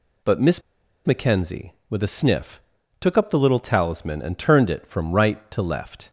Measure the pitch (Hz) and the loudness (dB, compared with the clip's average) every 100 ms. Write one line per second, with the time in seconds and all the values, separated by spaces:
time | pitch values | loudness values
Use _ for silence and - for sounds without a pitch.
0 | _ _ - - 139 175 _ _ _ _ | _ _ -2 2 2 2 _ _ _ _
1 | - 127 131 101 82 - - _ _ 104 | -2 0 2 0 -2 -8 -14 _ _ -4
2 | 101 - 143 80 - - _ _ _ _ | -4 0 0 0 -4 -20 _ _ _ _
3 | 185 214 208 151 135 123 - 107 85 82 | 0 0 0 0 2 2 0 0 0 -4
4 | 82 76 65 90 - 147 107 78 - 98 | -8 -6 -6 -4 2 4 4 -2 -6 -6
5 | 80 92 107 107 _ - 87 78 - - | -2 2 2 -2 _ -6 -4 -6 -8 -20
6 | - | -20